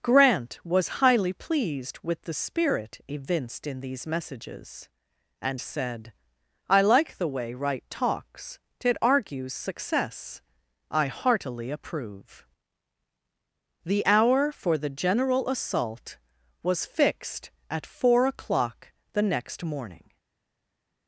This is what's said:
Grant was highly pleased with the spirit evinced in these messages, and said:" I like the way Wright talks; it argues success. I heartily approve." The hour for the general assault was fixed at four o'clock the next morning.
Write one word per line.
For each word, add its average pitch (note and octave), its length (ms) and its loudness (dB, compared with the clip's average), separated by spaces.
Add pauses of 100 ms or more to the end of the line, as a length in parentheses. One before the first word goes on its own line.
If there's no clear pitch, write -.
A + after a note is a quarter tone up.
Grant A#3+ 600 4
was F3 360 0
highly A#3 320 4
pleased F3 680 -2
with E3 220 -2
the E3 100 -6
spirit E3 720 -2
evinced C#3+ 600 -4
in C3 140 -4
these C3 260 -8
messages, B2+ 800 -8 (500)
and C3 220 -4
said:" A#2+ 540 -6 (560)
I G3 140 6
like A#3+ 340 2
the E3 100 -2
way B2 260 -4
Wright C#3 360 -4
talks; - 680 -6 (220)
it B3 200 2
argues D3 500 0
success. - 920 -6 (480)
I D3+ 180 2
heartily B2+ 640 -2
approve." A#2+ 760 -10 (1400)
The G3+ 240 0
hour B3 460 4
for E3 260 0
the C#3+ 120 -2
general B3 580 0
assault C3 720 -4 (420)
was F3+ 240 0
fixed - 640 -2 (200)
at D#3+ 160 -4
four B3 400 4
o'clock C#3 680 -2 (220)
the G#3 80 2
next F3+ 420 -2
morning. C3 480 -6 (960)